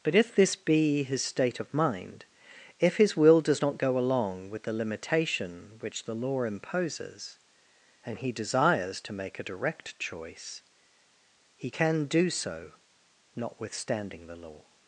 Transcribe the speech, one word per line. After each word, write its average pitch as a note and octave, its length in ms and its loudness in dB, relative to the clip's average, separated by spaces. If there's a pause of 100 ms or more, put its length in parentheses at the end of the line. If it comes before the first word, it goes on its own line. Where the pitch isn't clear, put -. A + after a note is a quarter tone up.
But D#3 120 0
if A3+ 200 4
this F#3+ 200 6
be D#3 480 2
his C3 200 -2
state B2+ 360 0
of - 140 -8
mind; G#2 520 -2 (540)
if F3 180 4
his G#3 180 6
will D#3+ 260 10
does D3+ 200 2
not C#3+ 160 0
go C3 200 0
along G#2+ 520 0
with G#2+ 140 -10
the A2+ 100 -4
limitation A2 1040 -4
which - 260 -10
the A2+ 100 -6
law C3 280 -2
imposes, A2 960 -6 (680)
and A2 140 -8
he C3 120 -4
desires A2 720 0
to - 120 -12
make F#2+ 260 -8
a A2 40 -10
direct G#2 560 -8
choice, - 640 -12 (920)
he B2+ 140 -8
can D#3+ 380 0
do E3 240 2
so E2+ 420 -8 (640)
notwithstanding G#2 880 -8
the E2+ 100 -14
law. D#2+ 280 -16 (240)